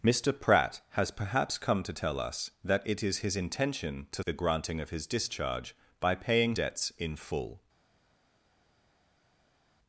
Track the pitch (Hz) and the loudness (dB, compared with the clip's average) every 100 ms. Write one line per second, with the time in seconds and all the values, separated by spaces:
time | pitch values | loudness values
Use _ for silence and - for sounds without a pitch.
0 | - 123 143 135 - 95 64 - _ - | 4 4 0 0 6 6 6 -6 _ -2
1 | 95 - 98 127 143 - - 101 92 87 | -2 -2 -2 0 0 -2 0 0 0 -4
2 | 82 69 58 - - _ 92 98 - 104 | -2 -2 -4 -6 -10 _ 0 0 2 -2
3 | 101 92 104 95 87 - 139 135 80 69 | -2 -2 -2 -2 -2 -2 -2 -2 -6 -6
4 | 71 - - 76 85 80 78 80 73 82 | -8 -6 -4 0 2 2 0 -4 -4 -6
5 | - 117 - - 69 62 - - _ _ | -2 -2 -2 -4 -2 -4 -8 -18 _ _
6 | 90 92 - 117 117 107 69 - - - | 0 0 2 4 4 2 -2 -2 -8 -4
7 | 82 76 - 78 57 - _ _ _ _ | -6 -6 -4 -4 -4 -10 _ _ _ _
8 | _ _ _ _ _ _ _ _ _ _ | _ _ _ _ _ _ _ _ _ _
9 | _ _ _ _ _ _ _ _ | _ _ _ _ _ _ _ _